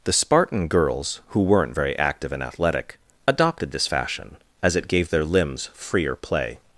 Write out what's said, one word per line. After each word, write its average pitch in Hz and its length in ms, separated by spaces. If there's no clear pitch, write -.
The - 100
Spartan - 540
girls, 69 600
who 107 140
weren't 92 340
very 69 240
active 71 320
and 67 100
athletic, 69 560
adopted 139 440
this 73 140
fashion, - 540
as 90 140
it 82 100
gave 87 220
their 78 160
limbs 78 500
freer 73 400
play. 64 440